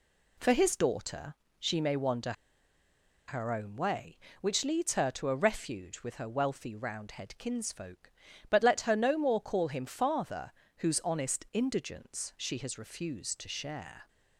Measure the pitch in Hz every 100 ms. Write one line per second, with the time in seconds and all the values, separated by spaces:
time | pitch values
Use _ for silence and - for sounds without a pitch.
0 | _ _ _ _ - 247 381 - 143 147
1 | - 151 151 - _ _ - 165 151 143
2 | 135 120 120 113 _ _ _ _ _ _
3 | _ _ - 131 117 113 104 104 190 156
4 | 82 - - - 196 202 269 320 339 -
5 | 135 - 139 135 214 - - 107 90 -
6 | 120 - 113 123 139 135 123 107 120 107
7 | 104 - 101 - 240 240 214 - 92 90
8 | - _ - - - 208 233 - - 214
9 | 240 311 294 220 - 196 160 135 131 -
10 | 262 208 - 90 65 _ _ _ 170 151
11 | 180 165 131 - - 208 262 208 - 85
12 | - - - - - 127 127 - 113 -
13 | 170 113 - - 104 - 143 147 80 -
14 | - _ _